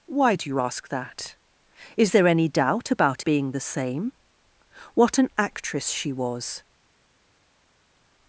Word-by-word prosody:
"Why 275 - +3
do 165 -4 -7
you 135 0 -2
ask 125 -1 -3
that? - - -8 0.6
Is 220 -5 +4
there 190 -5 +7
any 165 -1 +4
doubt 220 - 0
about 145 - +2
being 145 -4 0
the 140 - -4
same?" 135 - -4 0.8
What 235 +2 +4
an 265 -1 +4
actress 200 -9 -2
she 145 - -2
was! 120 -2 -5
160 Hz, 130 wpm, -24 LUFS, 135-225 Hz, 0.8 s, there